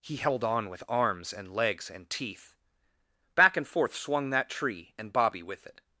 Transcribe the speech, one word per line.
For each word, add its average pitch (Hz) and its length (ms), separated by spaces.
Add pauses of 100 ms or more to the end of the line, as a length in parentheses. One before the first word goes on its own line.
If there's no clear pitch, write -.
He 151 140
held 131 280
on 113 260
with 90 200
arms 110 420
and 95 220
legs 104 360
and 87 200
teeth. - 460 (800)
Back 180 200
and 151 120
forth - 280
swung 143 360
that 131 180
tree 101 480
and 107 160
Bobby 110 300
with 92 220
it. - 160 (200)